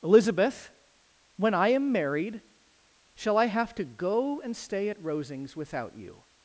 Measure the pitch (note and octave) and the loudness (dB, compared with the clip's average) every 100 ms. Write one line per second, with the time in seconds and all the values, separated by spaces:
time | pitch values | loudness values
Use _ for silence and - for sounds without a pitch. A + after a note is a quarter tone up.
0 | E3 A3 G#3 F3 A3+ - - _ _ _ | 8 8 8 2 0 0 -20 _ _ _
1 | _ _ _ - G#3+ F#3 G3+ C4 C#4 A3 | _ _ _ -2 0 2 2 2 2 0
2 | C#3+ D3 G3+ G#3+ _ _ _ _ _ _ | 0 -2 -4 -8 _ _ _ _ _ _
3 | _ - G#3+ G#3+ A#3 G#3+ A#3 - D3+ A2 | _ -6 0 2 2 0 -4 -6 -10 -4
4 | F3+ A3 C#4 C#4+ B3 A#3 - G3 G#3 G#3 | -2 0 0 -4 -8 -12 -6 -4 -4 -6
5 | D#3+ D3+ C#3 C3+ C3+ D#3+ D3 C#3+ A2+ A2 | -6 -6 -6 -10 -12 -12 -8 -8 -10 -12
6 | F#2 - _ _ | -18 -18 _ _